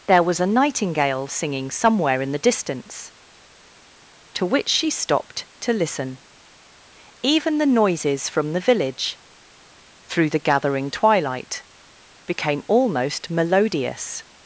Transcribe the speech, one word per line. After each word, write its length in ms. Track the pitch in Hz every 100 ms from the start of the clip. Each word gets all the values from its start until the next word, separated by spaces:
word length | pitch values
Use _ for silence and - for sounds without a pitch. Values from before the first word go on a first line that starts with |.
| -
There 160 | 180
was 160 | 175 170
a 80 | 185
nightingale 800 | 226 294 - 190 151 139 131 135
singing 420 | - 151 135 135
somewhere 520 | - 226 214 147 131
in 100 | 135
the 140 | 143
distance 680 | 247 - - 127 - - - - - - - - - - - - - - -
to 120 | -
which 240 | 180 269 -
she 200 | - 320
stopped 560 | - - 143 - - - -
to 140 | -
listen. 440 | 226 160 - 131 131 - - - - - - - - - -
Even 360 | 254 311 320 302
the 180 | 294
noises 540 | 240 202 170 147 139 -
from 240 | - 151
the 80 | 170
village, 580 | 180 226 135 127 - - - - - - - - - -
through 260 | - - 156
the 160 | 151
gathering 440 | - 143 143 139 139
twilight, 760 | - 220 208 143 127 - - - - - - - -
became 380 | - - 151 147 -
almost 600 | 220 262 139 135 - -
melodious. 960 | 165 165 190 214 165 123 127 - - - -